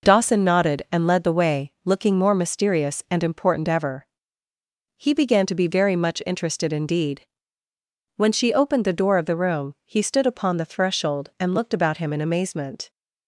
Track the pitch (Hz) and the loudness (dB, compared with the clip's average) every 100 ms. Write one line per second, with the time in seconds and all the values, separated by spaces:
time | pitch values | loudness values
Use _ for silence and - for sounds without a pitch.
0 | 208 208 - 214 185 175 160 143 - 170 | 6 4 4 2 4 2 2 -2 -4 -2
1 | 165 180 175 165 165 143 143 _ 180 190 | 2 2 2 0 0 0 -6 _ -2 0
2 | 214 190 190 196 170 - 202 170 143 - | 2 2 2 2 -2 -2 0 0 -2 -6
3 | - 175 165 160 185 156 160 165 151 131 | -4 -2 -2 0 -2 0 0 0 -2 -8
4 | _ _ _ _ _ _ _ _ _ _ | _ _ _ _ _ _ _ _ _ _
5 | 285 294 269 208 190 175 175 185 202 175 | -2 0 2 2 2 0 0 2 2 2
6 | 170 - - 180 165 - 160 151 151 170 | -2 -4 -6 -4 -4 -4 -4 -2 -2 -2
7 | 151 139 _ _ _ _ _ _ _ _ | -2 -6 _ _ _ _ _ _ _ _
8 | _ - 214 214 240 - 285 269 202 175 | _ -2 0 2 0 2 2 0 0 0
9 | 196 190 160 170 180 156 139 - _ 208 | 2 2 0 -2 0 -2 -6 -12 _ -2
10 | 202 269 262 - 190 170 160 - 190 - | 0 0 0 -2 -2 -2 -4 -2 -2 -2
11 | 156 143 143 _ 180 190 233 185 165 156 | -4 -4 -8 _ -2 -2 -2 0 0 -2
12 | 156 147 156 170 185 165 139 - - _ | -4 -2 -2 -2 -4 -6 -10 -12 -16 _
13 | _ _ | _ _